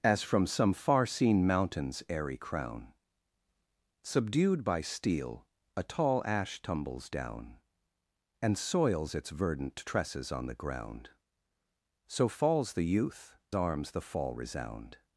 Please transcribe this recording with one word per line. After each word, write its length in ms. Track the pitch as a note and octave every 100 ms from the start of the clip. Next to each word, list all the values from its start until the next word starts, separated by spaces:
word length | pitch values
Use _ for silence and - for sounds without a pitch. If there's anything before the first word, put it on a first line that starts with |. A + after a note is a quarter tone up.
As 200 | A2+ G#2
from 240 | - G#2+ F2+
some 260 | - G#2+
far 320 | F#2 - C#3
seen 400 | A#2 - A#2+ G2+
mountain's 560 | F#2 F#2 F#2+ - C2+ B1+ -
airy 280 | E2 C#2+ C2
crown, 560 | - D#2 B1 A#1 A1+ _ _ _ _ _ _ _ _ _ _ _
Subdued 600 | - C#3 A2 C3+ F#3+ F#3
by 180 | G#2 E2+
steel, 640 | D#2 - G#2+ D#2 B1 A1+ _ _ _ -
a 60 |
tall 400 | - - D3+ C3
ash 340 | G#2+ G#2 F#2+ -
tumbles 480 | - D#2+ C#2 B1+ -
down, 500 | C#2+ A#1+ A1 A#1 A1+ _ _ _ _ _ _ _ _
And 160 | A2 G2+
soils 560 | - F#3 D3 E2+ D2+
its 160 | D#2 -
verdant 460 | D2+ F#2 C#2+ C2+ -
tresses 560 | - G#2+ D#2+ C#2 B1+
on 140 | C2+ B1
the 100 | A#1+
ground; 540 | D2 B1+ A1 A1+ - _ _ _ _ _ _ _ _ _ _
So 220 | - A#2+
falls 440 | - D3+ D#3+ A#2
the 100 | -
youth; 520 | E2+ G2+ B2 - - - _
arms 380 | G2 F2+ D2+ C#2+
the 80 | F2+
fall 340 | - E2+ C2+
resound. 640 | A#1+ A#1+ D2 A#1 A1 A1 - _